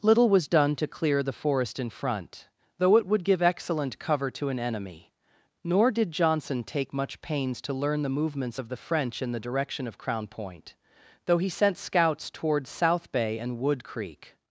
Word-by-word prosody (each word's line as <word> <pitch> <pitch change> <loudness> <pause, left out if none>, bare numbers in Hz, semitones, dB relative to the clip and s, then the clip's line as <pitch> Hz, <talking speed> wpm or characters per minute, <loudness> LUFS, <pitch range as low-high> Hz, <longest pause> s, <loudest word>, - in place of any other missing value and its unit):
Little 225 +2 +7
was 190 -6 +5
done 150 -3 +4
to 155 - -1
clear 145 -3 +1
the 135 -1 -3
forest 135 -5 -1
in 125 -3 -4
front, 110 -10 -5 0.3
though 185 +4 +7
it 225 - +2
would 205 0 +1
give 195 -1 +3
excellent 170 -5 0
cover 140 -4 0
to 145 - -4
an 130 -2 -2
enemy. 100 -8 -6 0.5
Nor 195 +9 +4
did 225 -5 0
Johnson 155 -6 +1
take 135 +1 -4
much 135 0 -4
pains 135 -5 -3
to 140 - -4
learn 145 +2 -1
the 135 -1 -1
movements 140 -5 -3
of 125 -3 -7
the 125 - -6
French 140 -7 -2
in 125 -2 -2
the 115 -2 -5
direction 135 +2 -3
of 115 -4 -9
Crown 110 -2 -3
Point, 95 -5 -12 0.5
though 175 - +5
he 185 +3 0
sent 200 +1 +2
scouts 165 -4 +1
towards 150 -4 -1
South 170 0 +1
Bay 115 -3 0
and 120 +1 -5
Wood 140 -1 0
Creek. 100 - -10
140 Hz, 195 wpm, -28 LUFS, 125-170 Hz, 0.5 s, Little